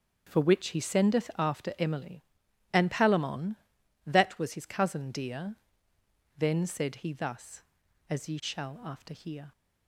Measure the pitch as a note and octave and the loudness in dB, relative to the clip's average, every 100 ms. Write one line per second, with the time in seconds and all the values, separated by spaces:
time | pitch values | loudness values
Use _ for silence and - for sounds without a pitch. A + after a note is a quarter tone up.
0 | _ _ - E3 D3 F#3+ - D#3+ - F#3+ | _ _ -2 2 6 4 4 -6 0 4
1 | G3+ A#3 - - D#3 C#3+ - - D#3+ D3+ | 4 4 -2 -2 -2 -2 -8 -2 -2 -2
2 | B2+ F3 _ _ _ _ _ F#3 F3+ - | -8 -16 _ _ _ _ _ 2 2 4
3 | A3 F#3+ C#3+ C#3 F3 G#3+ _ _ _ _ | 4 4 0 -4 -6 -8 _ _ _ _
4 | - E3+ F#3+ - D3+ - - - F#3+ D3+ | 2 4 4 -2 -6 -6 -10 -2 -2 -2
5 | C3+ C3+ B2+ B2+ F#3 A3 _ _ _ _ | -8 -6 -6 -6 -8 -12 _ _ _ _
6 | _ _ _ - D#3 E3 F3 - C#3+ - | _ _ _ -2 0 2 -2 -2 -4 -4
7 | E3 C#3+ D3 A#2 - - _ _ _ _ | -8 -4 -6 -6 -16 -20 _ _ _ _
8 | _ D3 - D3+ - - C3+ E3 D#3+ C#3 | _ -6 -4 -6 -6 -8 -8 -10 -12 -12
9 | - D#3 E3+ D3 D3 _ _ _ | -14 -14 -12 -12 -14 _ _ _